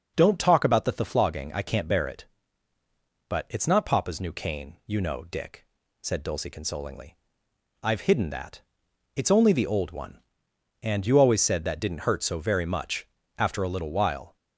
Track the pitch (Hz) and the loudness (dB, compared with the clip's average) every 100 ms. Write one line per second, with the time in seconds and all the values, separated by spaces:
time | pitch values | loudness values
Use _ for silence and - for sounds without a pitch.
0 | _ - 190 185 - 160 127 113 - - | _ 4 4 4 4 4 6 2 0 -4
1 | 110 127 92 78 69 98 - 110 80 98 | -2 0 0 -2 -6 -6 -2 -2 2 0
2 | 67 - - _ _ _ _ _ _ _ | 0 -8 -20 _ _ _ _ _ _ _
3 | _ _ _ 85 - 101 - 202 - 107 | _ _ _ -4 -4 -4 0 0 2 0
4 | 90 80 90 - 87 76 69 - - 104 | 0 -6 -8 -6 -6 -6 -10 -18 -6 -2
5 | 87 65 82 73 - - _ _ _ _ | -2 -4 -6 -8 -8 -16 _ _ _ _
6 | - 85 76 76 - - 78 76 71 67 | -6 -6 -4 -6 -8 -10 -8 -8 -8 -12
7 | 69 _ _ _ _ _ _ _ 110 110 | -18 _ _ _ _ _ _ _ -4 -2
8 | - 175 82 67 - - _ _ _ _ | 2 2 0 -4 -10 -18 _ _ _ _
9 | _ - - 208 226 143 82 104 82 73 | _ -6 4 6 6 4 2 0 -2 -6
10 | 67 - _ _ _ _ _ _ 110 104 | -12 -16 _ _ _ _ _ _ -4 -2
11 | 98 139 131 107 - 90 82 78 104 82 | 4 6 6 4 2 0 -2 -2 -4 -2
12 | - 95 - 85 95 98 85 87 - - | -2 -2 -2 -4 0 0 0 -4 -4 -10
13 | - _ _ - 107 - 92 92 80 87 | -10 _ _ -4 -2 0 -4 -4 -4 0
14 | 98 71 - _ _ | 0 -2 -10 _ _